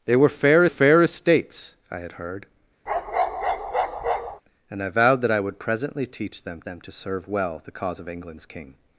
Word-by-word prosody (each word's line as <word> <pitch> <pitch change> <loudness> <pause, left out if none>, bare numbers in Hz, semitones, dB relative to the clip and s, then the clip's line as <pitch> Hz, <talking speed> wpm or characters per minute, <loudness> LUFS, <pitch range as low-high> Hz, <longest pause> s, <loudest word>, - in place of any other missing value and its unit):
They 120 - +3
were 145 +3 +6
fair 145 +4 +5
fair 160 +1 +6
estates, 165 0 0 0.2
I 90 - -9
had 85 -1 -13
heard, 90 +3 -12 2.2
and 100 -1 -10
I 95 -1 -5
vowed 120 +5 +4
that 120 -2 +1
I 105 - +2
would 100 -1 -6
presently 130 +4 -4
teach 105 -3 -11
them 85 -4 -12
them 90 -4 -13
to - - -17
serve 95 -1 -8
well 95 -7 -4
the - - -16
cause - - -7
of 85 - -15
England's 85 -2 -13
king. 70 +1 -17
100 Hz, 175 wpm, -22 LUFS, 85-135 Hz, 2.2 s, were